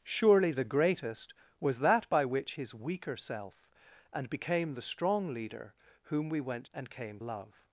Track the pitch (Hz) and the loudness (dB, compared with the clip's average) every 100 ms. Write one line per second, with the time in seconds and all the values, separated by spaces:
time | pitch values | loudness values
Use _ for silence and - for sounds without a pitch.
0 | - - 220 196 180 135 113 139 170 180 | -6 4 8 8 6 0 0 4 4 2
1 | 117 113 - - _ _ 143 120 147 226 | -4 -8 -14 -18 _ _ -2 2 4 4
2 | - 156 135 135 - - 123 110 127 180 | 4 2 2 -2 -4 -8 -8 -6 -6 -6
3 | - 123 - 113 98 - _ _ - - | -6 -8 -6 -8 -8 -16 _ _ -20 -20
4 | _ 151 131 135 - 175 165 123 - - | _ -8 -6 -6 -2 -2 0 -6 -8 -2
5 | 175 208 185 120 110 113 110 _ _ _ | 0 0 -2 -6 -6 -10 -14 _ _ _
6 | - 151 156 156 131 120 - 139 127 - | -4 -2 0 -2 -4 -6 -8 -12 -12 -10
7 | 113 104 117 107 101 - _ | -10 -8 -8 -8 -10 -20 _